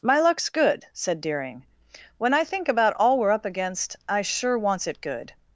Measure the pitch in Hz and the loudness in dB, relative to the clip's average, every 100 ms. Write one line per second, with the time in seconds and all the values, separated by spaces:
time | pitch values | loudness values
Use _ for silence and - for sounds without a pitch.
0 | 226 285 330 330 - 311 262 139 - - | 2 4 4 2 -4 2 2 2 -6 -8
1 | - 165 160 147 131 120 - _ _ - | -4 -4 -2 -4 -6 -12 -20 _ _ -20
2 | - _ 233 285 320 381 330 233 220 - | -20 _ 2 2 0 -2 0 2 2 4
3 | 226 262 202 214 208 185 185 185 - - | 2 4 2 0 -2 -4 -4 -4 -8 -10
4 | - 202 190 - 247 247 202 190 170 147 | -4 -2 -2 -4 -2 0 0 -2 -4 -6
5 | 143 120 - - _ | -6 -8 -10 -20 _